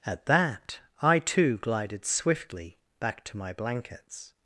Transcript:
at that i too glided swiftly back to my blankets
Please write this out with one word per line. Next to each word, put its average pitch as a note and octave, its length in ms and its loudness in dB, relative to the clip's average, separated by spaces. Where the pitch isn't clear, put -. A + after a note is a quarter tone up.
at F#2+ 220 -6
that D#3 540 2
i E3 160 6
too D3+ 400 2
glided G#2+ 460 -4
swiftly - 760 -2
back - 260 -4
to - 120 -10
my F#2+ 160 -6
blankets - 800 -8